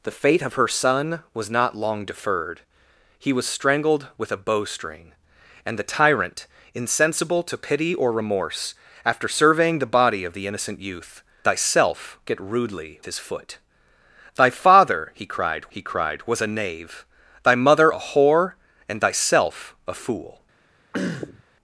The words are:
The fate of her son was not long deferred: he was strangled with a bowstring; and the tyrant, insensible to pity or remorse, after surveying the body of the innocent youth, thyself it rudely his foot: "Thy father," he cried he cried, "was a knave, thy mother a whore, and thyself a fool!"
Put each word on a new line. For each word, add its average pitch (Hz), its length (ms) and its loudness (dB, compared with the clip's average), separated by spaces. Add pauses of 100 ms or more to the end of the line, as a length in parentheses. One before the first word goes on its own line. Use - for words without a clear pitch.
The 107 80 -6
fate 151 300 2
of 135 140 -10
her 120 120 2
son 147 540 -2 (120)
was 107 180 -8
not 120 260 0
long 107 280 -4
deferred: 87 560 -6 (580)
he 139 120 -2
was 123 140 -2
strangled 147 640 0 (100)
with 110 140 -6
a 104 60 -4
bowstring; 95 760 -6 (500)
and 110 140 -6
the - 160 -8
tyrant, 143 540 2 (260)
insensible 160 680 0
to - 140 -8
pity 160 360 -2
or 123 180 0
remorse, 107 640 -4 (320)
after 113 220 -2
surveying 160 500 2
the 127 160 -4
body 117 320 2
of 85 80 -10
the 98 140 -8
innocent 104 340 -8
youth, 92 400 -12 (240)
thyself - 760 0 (100)
it 113 120 -4
rudely 98 640 -6
his 90 140 -10
foot: - 400 -12 (760)
"Thy 127 120 6
father," 139 640 4
he 104 140 -14
cried 80 420 -4
he 98 140 -14
cried, 78 440 -4
"was 113 160 -2
a 110 60 -2
knave, 92 580 -8 (380)
thy 123 100 6
mother 147 380 6
a - 80 -6
whore, 156 560 4 (320)
and 104 140 -4
thyself - 720 0 (120)
a 90 60 -8
fool!" - 480 -8 (1200)